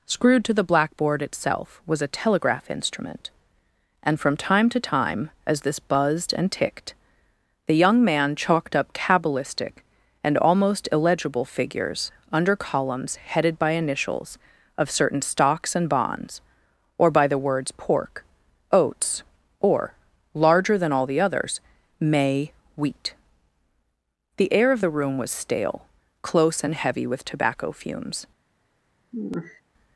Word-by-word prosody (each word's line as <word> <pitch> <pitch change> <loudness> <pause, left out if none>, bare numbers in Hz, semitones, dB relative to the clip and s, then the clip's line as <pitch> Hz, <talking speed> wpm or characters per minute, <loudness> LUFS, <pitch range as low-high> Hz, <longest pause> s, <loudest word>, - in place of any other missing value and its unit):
Screwed 250 -1 +4
to 225 - +1
the 210 -1 +2
blackboard 155 -3 +1
itself 145 - -5
was 160 -1 -2
a 145 - -1
telegraph 195 +5 0
instrument, - - -6 0.7
and 150 0 +1
from 145 -1 +1
time 200 +8 +4
to 250 +1 -1
time, 150 - -1 0.2
as 155 -2 0
this 145 +3 -3
buzzed 145 +4 0
and 185 +3 -1
ticked, - - -4 0.7
the 155 - +3
young 190 +9 +6
man 145 -7 +2
chalked 165 +2 0
up 140 - 0
cabalistic, 155 -8 -1 0.4
and 150 0 +2
almost 195 +4 +3
illegible 155 -5 +1
figures - - -4 0.2
under 175 +6 +3
columns 135 -6 -4
headed 165 0 -1
by 160 -1 +1
initials 155 -4 -3 0.4
of - - -1
certain 140 - +1
stocks 140 +5 +1
and 175 -2 0
bonds, 140 -2 -2 0.6
or 170 - +7
by 150 -2 +5
the 140 -1 +1
words 135 -1 -2
"Pork," - - -3 0.5
"Oats," - - +2 0.4
or, - - +1 0.4
larger 170 +7 +5
than 170 -5 -1
all 130 -1 +1
the 135 - -1
others, 200 - 0 0.4
"May 145 -1 +1 0.2
Wheat." 145 -2 -4 1.2
The 195 - +2
air 250 +5 +6
of 250 -7 0
the 185 - +2
room 140 -3 -2
was 120 - -4
stale, - - -4 0.3
close, 160 -2 +2
and 150 +1 -1
heavy 60 - -2
with - - -5
tobacco - - -2
fumes. - - -9
155 Hz, 130 wpm, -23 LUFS, 140-180 Hz, 1.2 s, or